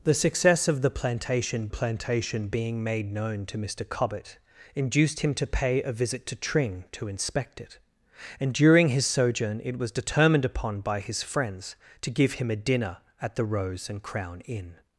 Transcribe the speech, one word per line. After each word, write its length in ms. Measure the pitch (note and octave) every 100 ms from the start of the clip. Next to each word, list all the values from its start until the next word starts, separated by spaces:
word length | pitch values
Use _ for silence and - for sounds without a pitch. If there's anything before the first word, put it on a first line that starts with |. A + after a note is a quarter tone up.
The 120 | D#3
success 520 | D3 E3+ - F3+ E3+ -
of 140 | C#3
the 80 | C3
plantation 760 | - B2+ A#2+ - B2+ - A#2+ G#2+
plantation 800 | - A#2 A2 - A#2+ - A2+ G#2
being 340 | A#2 A2+ A#2
made 300 | A2 A2+ G2+
known 340 | G#2 A2 G#2 G2+
to 120 | A2
Mister 260 | G#2 -
Cobbett, 560 | G#2+ - A#2+ G#2+ - - _ - -
induced 460 | C#3+ C3+ D3 D3+ -
him 120 | D3+ C3+
to 100 | C#3
pay 340 | - C3 C3
a 120 | B2+
visit 340 | A2+ B2 B2 -
to 100 | A#2
Tring 500 | - D#3 B2 F2+ -
to 160 | - G#2+
inspect 540 | G2 - C#3 A#2+ -
it, 180 | - - _ _ _ - - -
and 120 | C3+
during 360 | A#2+ D3+ E3 E3
his 180 | C3 B2+
sojourn 560 | - B2 A2+ G#2+ G#2+
it 140 | B2+ B2
was 140 | A#2+
determined 520 | - - D3+ D#3+ D#3
upon 360 | B2+ - A2+ G2+
by 180 | G#2 G#2
his 240 | G2+ A2
friends 540 | - D3+ A#2 F#2 - - - -
to 100 | -
give 240 | A#2+ C3+
him 160 | - A#2+
a 60 | G#2+
dinner 400 | G#2 B2+ G2+ F2 _ _
at 140 | A#2 -
the 80 |
Rose 460 | G#2+ G#2+ F#2+ F#2 -
and 120 | G#2
Crown 380 | - A2 F2+ F2 -
Inn. 300 | A2 F2 E2+ _